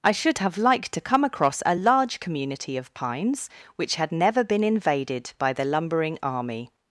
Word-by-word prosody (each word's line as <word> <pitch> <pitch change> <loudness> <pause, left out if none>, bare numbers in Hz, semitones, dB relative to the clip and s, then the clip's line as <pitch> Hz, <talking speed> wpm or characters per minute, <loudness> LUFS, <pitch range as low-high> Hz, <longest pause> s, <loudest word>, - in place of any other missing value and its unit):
I 210 - +6
should 315 +8 +1
have 195 0 -1
liked 250 +3 +3
to - - -4
come 265 +2 +3
across 145 - +1
a 175 - +3
large 240 +8 +3
community 140 -4 -5
of 130 -1 -9
pines, 210 - -3 0.2
which - - -1
had 160 0 -2
never 205 +9 +3
been 210 -2 +1
invaded 145 - 0
by 135 -1 +1
the 135 +1 -3
lumbering 160 +2 -1
army. 120 -3 -5
165 Hz, 180 wpm, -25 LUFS, 135-220 Hz, 0.2 s, I